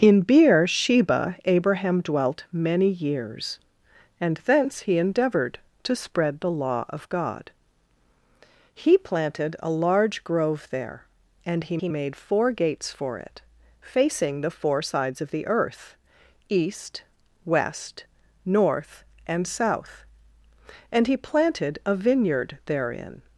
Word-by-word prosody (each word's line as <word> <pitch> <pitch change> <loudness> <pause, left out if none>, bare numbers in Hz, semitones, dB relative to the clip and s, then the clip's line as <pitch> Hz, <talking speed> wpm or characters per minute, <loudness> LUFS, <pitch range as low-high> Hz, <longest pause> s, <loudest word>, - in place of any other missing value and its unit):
In 205 -2 +9
Beer 260 - +8
sheba 240 +1 +3
Abraham 185 0 +2
dwelt 145 -5 -2
many 170 +2 +2
years, 145 - -5 0.6
and 170 -2 -1
thence 275 +1 +3
he 185 -5 0
endeavored 195 +9 0 0.2
to 255 - 0
spread 155 - -2
the 180 - -2
law 130 -8 -3
of 145 +1 -11
God. 180 -2 -5 1.2
He 340 +5 +6
planted 155 - -3
a 165 - -6
large 185 +6 +2
grove 155 -3 -1
there, 130 -3 -8 0.4
and 170 -1 -3
he 170 +1 -4
he 180 +2 -3
made 145 -4 -4
four 225 +5 +1
gates 165 - -2
for - - -7
it, - - -17 0.4
facing 255 - 0
the 155 - -1
four 150 -4 -1
sides 135 -3 -3
of 155 - -5
the 155 +1 -5
earth, 215 +4 -2 0.5
east, 195 +1 -3 0.4
west, - - -2 0.4
north, 185 -7 +1 0.2
and 170 +2 -2
south, 215 - -3 0.8
and 235 0 +3
he 270 0 +2
planted 290 - 0
a 200 0 +1
vineyard 190 - +1
therein. 130 -6 -5
175 Hz, 125 wpm, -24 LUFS, 150-210 Hz, 1.2 s, In